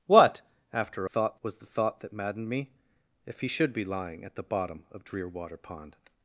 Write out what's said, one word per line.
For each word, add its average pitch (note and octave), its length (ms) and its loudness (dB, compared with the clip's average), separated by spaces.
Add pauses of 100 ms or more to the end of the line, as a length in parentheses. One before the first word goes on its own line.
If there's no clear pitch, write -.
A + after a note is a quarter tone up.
"What, F3+ 340 8 (320)
after G#2+ 340 -2
thought," A2 380 0
was G#2 160 -8
the - 80 -20
thought - 360 -2
that - 120 -12
maddened G#2 340 -6
me, C3 220 -4 (560)
"if - 140 -12
he C3 80 -4
should C#3 260 0
be G#2+ 140 -4
lying F#2 380 -6
at G2 120 -14
the F#2 80 -8
bottom E2+ 480 -4
of G2 120 -16
Drearwater F2 520 -8
Pond?" D2+ 400 -16 (280)